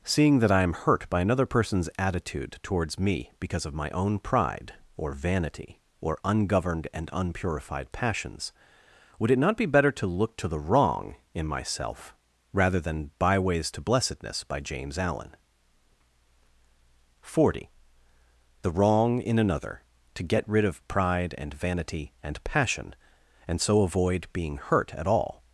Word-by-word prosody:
Seeing 150 -2 +6
that 110 -3 +5
I 95 -1 +6
am 85 -2 +1
hurt - - +2
by 90 - +1
another 125 +8 +3
person's 100 -9 +1
attitude 95 -2 -3
towards 80 -4 -2
me 95 0 -1
because - - -4
of - - -10
my 75 0 -4
own 100 +4 0
pride 95 - -1 0.2
or 75 -2 -4
vanity 85 +3 -4 0.2
or 80 0 -3
ungoverned 95 -6 +1
and 80 +1 -7
unpurified 90 -1 -5
passions, - - -4 0.7
would 110 +3 +1
it 130 -1 +6
not 215 +9 +4
be 235 - +2
better 145 0 +6
to 105 - -4
look 110 +6 -2
to - - -3
the 80 -3 -4
wrong 75 - +2 0.2
in 80 -2 -4
myself 70 -5 -5 0.4
rather 95 -1 +4
than 80 -3 -6
Byways 90 -4 +3
to - - -10
Blessedness - - 0
by 70 0 -6
James 70 -1 -8
Allen - - -4 1.9
forty - - +2 0.9
the 90 - -1
wrong 110 +6 +4
in 115 0 +1
another, 100 - 0 0.3
to - - -7
get - - +1
rid 105 0 +4
of 70 -9 -4
pride 90 -4 0
and 75 +1 -9
vanity 80 -1 -4
and - - -9
passion, - - 0 0.5
and 85 +1 -2
so 105 0 +5
avoid 90 -1 0
being 80 -6 -5
hurt - - +1
at - - -6
all? 65 - +1
90 Hz, 150 wpm, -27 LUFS, 80-105 Hz, 1.9 s, Seeing